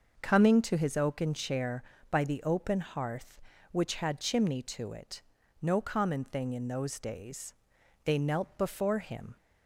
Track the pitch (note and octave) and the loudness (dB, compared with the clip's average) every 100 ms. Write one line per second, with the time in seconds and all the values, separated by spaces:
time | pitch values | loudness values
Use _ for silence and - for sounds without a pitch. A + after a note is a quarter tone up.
0 | _ - - G3 G#3+ A3+ A3+ E3 D#3 D3+ | _ -12 4 8 10 8 4 0 2 2
1 | D3 - D#3+ D3+ - C3 B2 B2 - - | 0 0 -4 -2 -2 -2 -2 -6 -10 -20
2 | - D#3 C#3+ C#3+ D#3 F3+ - G3 E3+ D#3 | 0 0 2 -2 0 0 0 -2 -2 -6
3 | B2 A#2+ - - - - - F3 E3+ - | -6 -6 -12 -20 -20 -20 -4 -2 0 0
4 | D#3+ D3 - A#3+ G3 C3 - - A2 A2 | -2 -2 0 2 2 0 -6 -8 -8 -8
5 | - - _ _ _ _ D#3+ F#3+ - A3 | -14 -18 _ _ _ _ 0 0 0 -2
6 | G3 C#3 C3 C#3 B2+ B2 B2 B2+ C#3 - | 0 -2 -4 -4 -4 -4 -4 -4 -4 -6
7 | A#2 G2 G#2+ C3+ - _ _ _ _ _ | -8 -8 -12 -14 -16 _ _ _ _ _
8 | - D3 D3 D#3 G3 - F#3+ - G3 G#3+ | 0 2 2 0 -2 -2 -4 0 0 0
9 | F#3 - - - _ _ | -4 -12 -12 -18 _ _